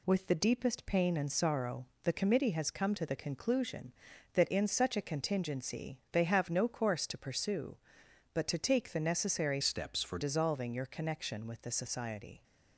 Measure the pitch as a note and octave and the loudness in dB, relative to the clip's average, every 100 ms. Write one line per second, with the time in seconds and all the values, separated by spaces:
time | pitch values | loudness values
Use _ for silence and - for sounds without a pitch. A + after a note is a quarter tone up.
0 | - F#3 - E3 G#3+ B3 B3 - - G3 | 2 0 2 4 4 4 0 -2 0 2
1 | F3+ E3 C#3+ - E3 C#3+ B2 B2 B2+ _ | 4 2 0 2 2 2 0 -4 -10 _
2 | - - G3 B3+ C4 D#3+ D3+ - G3 G#3 | -2 2 4 4 4 0 -2 -2 -2 0
3 | D#3 C#3 D3 C#3 - C4 A#3+ - B2+ - | -2 -2 -4 -4 0 0 0 -6 -12 -18
4 | - - _ - E3+ F#3+ G#3 - B3 G#3 | -20 -20 _ 2 4 4 2 2 2 0
5 | - D3 - G3+ E3+ C3+ - B2+ - C3 | -4 -6 -2 -2 -2 -4 -6 -8 -8 -12
6 | _ F3 E3+ G3 F3 E3+ A#3 - A3 E3 | _ 2 4 2 2 0 0 0 0 0
7 | - - - - - F#3+ C3 - _ - | -4 -6 -6 -4 -2 -2 -4 -12 _ -20
8 | - - _ - - E3 - C4 - E3 | -20 -20 _ -2 -2 -2 2 2 2 -2
9 | D#3 E3+ G3 - D3+ C#3 - - C#2+ - | 0 0 -2 0 0 0 0 -2 -6 -6
10 | - F2 C#3+ D3+ D#3+ C#3 A#2+ A#2+ C3 - | -4 -2 -2 0 0 0 -2 -4 -6 -4
11 | D#3+ D#3 - A2 A2+ A#2 B2 - B2 C3 | -4 -4 -6 -6 -6 -8 -6 -6 -4 -6
12 | A#2 G#2+ G#2 - _ _ _ | -4 -6 -10 -18 _ _ _